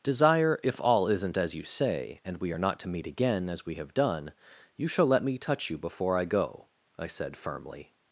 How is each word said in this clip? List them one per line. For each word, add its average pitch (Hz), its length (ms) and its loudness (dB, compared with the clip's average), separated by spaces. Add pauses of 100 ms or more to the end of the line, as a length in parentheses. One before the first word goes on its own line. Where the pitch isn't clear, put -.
"Desire, 156 600 4
if - 180 0
all 107 260 4
isn't 95 300 0
as 85 160 0
you 80 100 -8
say 80 640 -2
and 90 120 -6
we 87 140 -2
are 82 80 -2
not 95 220 0
to - 80 -10
meet 87 180 -6
again 92 440 0
as 87 160 -8
we 80 100 -6
have 76 180 -12
done, 82 380 0 (440)
you 165 120 -4
shall 170 180 4
let 131 180 4
me 131 140 -2
touch - 340 -4
you 82 60 -4
before 90 400 -2
I 90 80 2
go," 87 440 -2 (280)
I 82 120 -8
said 71 280 -8
firmly. 71 580 -10 (180)